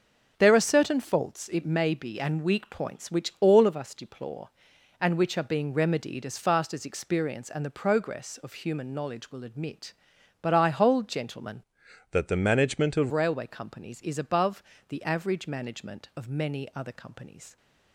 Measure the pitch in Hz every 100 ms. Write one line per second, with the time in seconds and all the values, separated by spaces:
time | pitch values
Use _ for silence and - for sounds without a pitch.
0 | _ _ _ _ 202 226 - 294 294 285
1 | - 165 127 - - 170 156 160 160 147
2 | 127 107 139 156 156 208 - - 143 -
3 | - 170 - _ 190 208 220 156 131 -
4 | 123 - 139 - - _ _ _ _ _
5 | 180 170 175 - 139 156 147 135 160 160
6 | - 127 131 - 185 165 160 139 - -
7 | - 170 156 120 123 151 143 - 196 220
8 | 180 - - - 139 - 165 156 127 139
9 | 143 117 - 131 120 123 156 - - _
10 | _ _ _ _ 165 165 165 135 220 262
11 | 214 - 117 - 113 113 _ _ - -
12 | _ 90 82 90 101 120 135 - 151 156
13 | 135 156 165 147 - - - - - 127
14 | 160 147 143 175 190 196 _ - _ 139
15 | 156 160 190 190 - 139 123 117 104 101
16 | - - 120 143 151 139 135 135 123 -
17 | - - 120 - - _ _ _ _